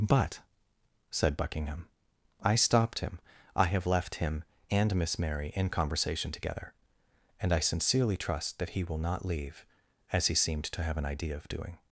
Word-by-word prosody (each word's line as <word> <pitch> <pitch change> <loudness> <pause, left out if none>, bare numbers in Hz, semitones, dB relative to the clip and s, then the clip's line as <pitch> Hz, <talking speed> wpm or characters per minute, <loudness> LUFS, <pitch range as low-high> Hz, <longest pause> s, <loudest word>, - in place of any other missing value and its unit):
"But," 105 - +3 0.7
said - - +2
Buckingham, 75 +2 -5 0.5
"I 100 +2 +4
stopped 115 -1 +5
him; 90 -4 -6 0.4
I - - +6
have 95 0 0
left 90 0 +1
him 80 -1 -3 0.3
and 100 0 +3
Miss 85 -2 +1
Mary 75 -3 -3
in 95 -1 +1
conversation 80 -5 0
together, - - -7 0.7
and 90 - +1
I 85 - +5
sincerely 95 - +3
trust - - -3
that - - -3
he 95 -2 -2
will 80 -2 -4
not 85 +4 -2
leave, 75 -6 -5 0.5
as - - +5
he - - -1
seemed 75 -1 +3
to 85 - -3
have 80 0 -2
an 70 - -2
idea 75 +1 -4
of 75 - -11
doing." 85 -3 -8
85 Hz, 170 wpm, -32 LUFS, 75-95 Hz, 0.7 s, I